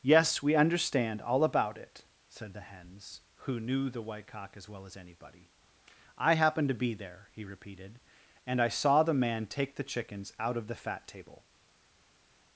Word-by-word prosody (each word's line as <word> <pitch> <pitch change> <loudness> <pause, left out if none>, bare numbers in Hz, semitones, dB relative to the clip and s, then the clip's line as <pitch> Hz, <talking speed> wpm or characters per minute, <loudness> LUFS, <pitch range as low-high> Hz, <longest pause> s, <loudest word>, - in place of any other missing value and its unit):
"Yes, 160 +4 +6
we 145 +2 +3
understand 150 -8 +2
all 130 +4 +1
about 155 - +1
it," - - -18 0.2
said 105 -3 -14
the 105 -3 -13
Hens, 95 +1 -16 0.2
who 125 -3 -3
knew 130 +3 -2
the 120 -1 -7
White 110 -2 -10
Cock 100 +1 -14
as 100 0 -15
well 100 -2 -14
as 95 - -15
anybody. 90 -2 -20 0.7
"I 165 - +4
happened 155 -2 +3
to 125 -2 -2
be 120 -2 -1
there," 100 -1 -15
he 110 - -11
repeated, 100 +2 -16 0.4
"and 125 0 -2
I 120 - +4
saw 145 +5 +4
the 165 0 +1
Man 120 -5 0
take 140 +6 -4
the 140 - -5
Chickens 110 -7 -8
out 120 +2 -2
of 115 - -5
the 120 +2 -7
fat - - -8
table. - - -18
115 Hz, 180 wpm, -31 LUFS, 100-140 Hz, 0.7 s, Yes